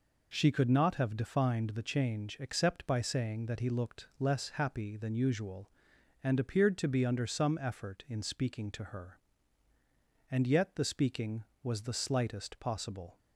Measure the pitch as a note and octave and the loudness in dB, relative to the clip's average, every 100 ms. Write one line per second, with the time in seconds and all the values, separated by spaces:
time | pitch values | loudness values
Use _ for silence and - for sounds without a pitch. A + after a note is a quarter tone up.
0 | _ _ _ - D3+ C#3 B2 C3 E3+ - | _ _ _ 4 4 4 4 6 4 2
1 | B2 G#2+ A#2+ C#3+ C3 A#2 A2+ G#2+ - D3 | -2 -2 0 2 2 2 0 -2 -2 0
2 | B2+ G#2+ G#2 - C3+ - E3+ - - B2+ | 0 -2 -6 -8 -6 0 0 0 -2 0
3 | - C3+ A2+ A2 A#2 A2+ B2 A#2+ A#2+ - | 0 -2 -2 -2 -4 -2 0 0 -2 -6
4 | - _ C3+ C3+ - - C#3 - G#2 G#2+ | -20 _ 0 0 -2 -2 -2 -2 -8 -6
5 | A2 A2 C3 G#2+ G#2 F#2 G2+ _ _ _ | -2 0 0 0 -6 -8 -14 _ _ _
6 | _ _ C3+ C3 B2+ F#3+ G3+ F#3 D3+ C3 | _ _ 2 2 4 4 4 4 0 2
7 | B2 B2 A#2 - D3+ D#3+ C3+ - G2+ G2 | 2 2 -2 2 2 2 -2 -4 -10 -12
8 | - A2 - - B2+ - G#2 - G#2 G2 | -6 -6 -6 -2 -2 -2 -6 -6 -8 -8
9 | F2+ - _ _ _ _ _ _ _ _ | -12 -18 _ _ _ _ _ _ _ _
10 | _ _ _ C3 B2+ D3+ G3 - C#3 - | _ _ _ 2 4 4 2 -2 -4 2
11 | C3 - A2 A2 G#2+ _ B2 A2 A#2 A#2 | 0 0 -4 -6 -8 _ -4 -4 -4 -6
12 | - C3 A#2 G2+ - - B2 A2 - F#2+ | 0 0 0 -4 -10 -8 -6 -4 -6 -8
13 | F2 - _ | -12 -18 _